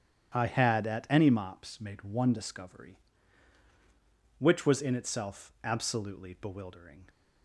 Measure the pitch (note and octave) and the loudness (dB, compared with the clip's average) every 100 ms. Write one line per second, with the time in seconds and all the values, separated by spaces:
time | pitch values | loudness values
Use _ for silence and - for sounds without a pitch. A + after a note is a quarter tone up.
0 | _ _ _ B2 A#2 - B2+ A2 G#2+ A2 | _ _ _ -2 0 4 4 4 -2 -6
1 | - D3 D3+ A2+ F#2+ F#2 - - G#2 G2+ | 2 6 6 6 0 -12 -18 -12 -12 -10
2 | G2+ A2+ B2+ A2 - - F#2 - B1+ G2 | -6 0 2 2 -4 -12 -16 -16 -20 -20
3 | _ _ _ _ _ _ _ _ _ _ | _ _ _ _ _ _ _ _ _ _
4 | _ _ _ _ C#3 E3+ D3 C3+ C#3+ B2 | _ _ _ _ 2 4 2 2 0 -4
5 | - B2 G2+ - - _ A2+ A2+ - A#2 | -4 -6 -6 -10 -20 _ -4 -4 -2 -6
6 | G2+ F#2+ F#2 F2 G#2+ F#2+ F#2 F2 E2+ C#2+ | -6 -12 -14 -12 -10 -10 -12 -16 -20 -20
7 | F#2 _ _ _ | -20 _ _ _